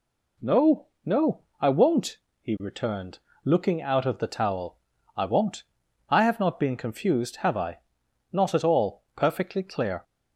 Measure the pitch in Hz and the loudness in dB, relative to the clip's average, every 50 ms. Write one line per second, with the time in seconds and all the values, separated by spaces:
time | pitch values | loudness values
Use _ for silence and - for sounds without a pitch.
0 | _ _ _ _ _ _ _ _ - 113 160 240 302 320 294 - - _ _ _ | _ _ _ _ _ _ _ _ -2 2 2 4 6 4 4 2 -2 _ _ _
1 | _ 151 190 277 320 294 - - _ _ _ _ 139 139 135 151 240 320 339 262 | _ -2 0 2 2 0 -2 -4 _ _ _ _ 0 2 4 6 4 6 4 2
2 | - - - _ _ _ _ _ _ - 110 98 98 98 - - - 117 104 98 | -2 -2 -12 _ _ _ _ _ _ -6 -6 -4 -6 -10 -8 -4 -4 -4 -4 -4
3 | 92 92 - - _ _ _ _ _ 131 160 180 - 196 175 160 139 139 135 135 | -8 -10 -14 -20 _ _ _ _ _ 0 0 2 2 0 -2 -2 -2 0 0 0
4 | 120 131 123 - 117 - - - 113 101 95 92 90 85 _ _ _ _ _ _ | 0 0 -2 -2 -6 -6 -2 -2 -2 -2 -2 -4 -6 -10 _ _ _ _ _ _
5 | _ _ _ - 98 92 110 165 220 208 - - _ _ _ _ _ _ _ _ | _ _ _ -6 -2 0 2 0 0 0 -6 -10 _ _ _ _ _ _ _ _
6 | _ _ - 180 220 233 226 - 196 175 - - 151 135 127 - - 117 104 - | _ _ 2 4 4 2 0 0 -2 -2 0 0 -2 -2 -2 -4 -6 -8 -8 -4
7 | - 202 151 120 120 - - - - 180 120 101 87 85 85 _ _ _ _ _ | -2 0 0 0 -2 -4 -8 -4 -2 -2 -2 -2 -4 -6 -8 _ _ _ _ _
8 | _ _ _ _ _ _ - 180 196 160 - 156 - 165 165 131 107 98 - _ | _ _ _ _ _ _ -2 -2 0 2 0 0 2 2 2 2 2 0 -4 _
9 | _ _ _ - - 151 - - 180 - - 196 - - - - 123 101 92 85 | _ _ _ 0 0 0 0 -2 -6 -4 -4 -8 -8 -6 -6 -4 -2 -2 -4 -6
10 | - _ _ _ _ _ _ | -10 _ _ _ _ _ _